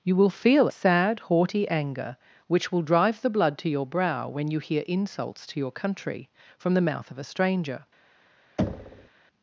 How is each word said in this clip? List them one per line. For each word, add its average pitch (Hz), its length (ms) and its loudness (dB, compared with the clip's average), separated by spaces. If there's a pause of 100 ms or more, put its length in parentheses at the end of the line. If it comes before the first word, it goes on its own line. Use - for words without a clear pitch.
You 185 120 2
will 196 160 6
feel 254 400 4
sad, 185 500 2
haughty 180 460 2
anger 135 500 -4 (280)
which 170 260 0
will 175 120 0
drive 170 400 2
the 254 80 0
blood 170 280 2
to 170 100 -4
your 139 180 -2
brow 139 420 -2
when 147 220 -4
you 156 80 -2
hear 151 280 -2
insults 180 600 -6
to - 120 -8
your 131 120 -4
country - 580 -6 (300)
from 180 160 0
the 180 100 2
mouth 139 240 -4
of 127 80 -16
a 139 60 -12
stranger. 180 640 -4 (1600)